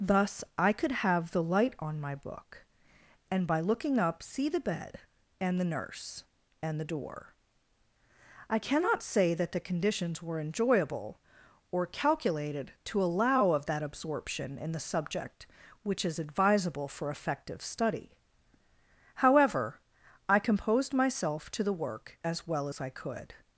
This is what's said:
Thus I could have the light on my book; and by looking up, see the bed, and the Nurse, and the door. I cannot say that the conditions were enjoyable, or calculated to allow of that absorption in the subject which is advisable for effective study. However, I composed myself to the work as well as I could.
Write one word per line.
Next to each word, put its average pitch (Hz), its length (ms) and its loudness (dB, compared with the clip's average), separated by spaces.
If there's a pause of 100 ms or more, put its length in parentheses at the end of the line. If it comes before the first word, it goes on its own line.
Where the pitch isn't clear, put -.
Thus 196 400 2 (140)
I 190 160 4
could 262 300 -2
have 175 260 2
the 175 140 0
light 196 340 2
on 156 240 -6
my 143 140 -6
book; - 500 -14 (640)
and 190 160 0
by 160 160 2
looking 240 380 2
up, 170 240 0
see 277 260 -2
the 339 100 0
bed, 175 380 -4 (420)
and 180 200 0
the 180 60 0
Nurse, - 580 -6 (360)
and 156 200 -4
the 156 120 -6
door. - 440 -8 (1120)
I 220 80 2
cannot 349 460 2
say 175 320 2
that 170 160 -2
the 180 80 -2
conditions 175 600 -2
were 165 200 -6
enjoyable, 156 800 0 (520)
or 180 140 0
calculated 151 880 0 (140)
to 196 180 2
allow 202 480 4
of 143 160 2
that 151 160 -2
absorption 147 760 -6
in 160 140 -4
the 160 80 -4
subject - 680 -4 (380)
which 196 200 -2
is 165 140 -2
advisable 170 680 2
for 147 240 -6
effective - 500 -6
study. - 480 -4 (1080)
However, 262 640 4 (460)
I 202 120 6
composed 226 560 2
myself 254 560 0
to - 120 -4
the 202 100 0
work 135 500 -6
as 165 240 -4
well 147 220 -2
as 143 120 -6
I 135 100 -6
could. 117 460 -10 (220)